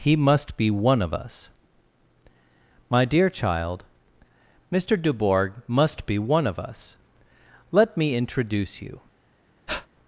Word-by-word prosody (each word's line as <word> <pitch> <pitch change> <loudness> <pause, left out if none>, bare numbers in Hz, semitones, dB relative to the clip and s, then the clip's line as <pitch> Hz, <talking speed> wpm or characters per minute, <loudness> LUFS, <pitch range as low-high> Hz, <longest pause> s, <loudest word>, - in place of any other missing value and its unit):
He 150 +1 +5
must 145 -1 +3
be 110 -1 +2
one 120 +6 +3
of 85 - -5
us. - - -6 1.4
My 125 +1 +4
dear 170 +9 +4
child, 85 - -3 0.9
Mister 185 +4 +1
Dubourg 105 - +1 0.2
must 145 +5 +2
be 105 - -1
one 145 +9 +2
of 90 - -4
us. - - -9 0.8
Let 215 +4 +5
me 155 -6 0
introduce 110 -5 -3
you. - - -14
130 Hz, 120 wpm, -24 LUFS, 105-155 Hz, 1.4 s, He